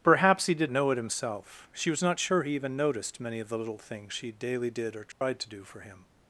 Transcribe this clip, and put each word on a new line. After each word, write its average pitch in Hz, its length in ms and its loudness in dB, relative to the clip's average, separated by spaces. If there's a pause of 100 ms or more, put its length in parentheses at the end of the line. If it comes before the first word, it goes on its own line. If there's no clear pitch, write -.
Perhaps 180 440 8
he 185 60 2
did 151 180 0
know 139 200 2
it 127 60 2
himself. 113 760 -6
She - 160 -2
was 160 140 0
not 175 160 2
sure 180 240 2
he 143 120 -2
even 135 220 -4
noticed 139 420 -2
many 113 200 -6
of 107 100 -8
the 113 80 -2
little 110 220 -6
things 104 340 -12
she 120 180 -8
daily 120 380 -4
did 113 260 -6
or 107 80 -12
tried 131 360 -4
to - 100 -10
do 101 140 -14
for 95 180 -18
him. 95 240 -20 (240)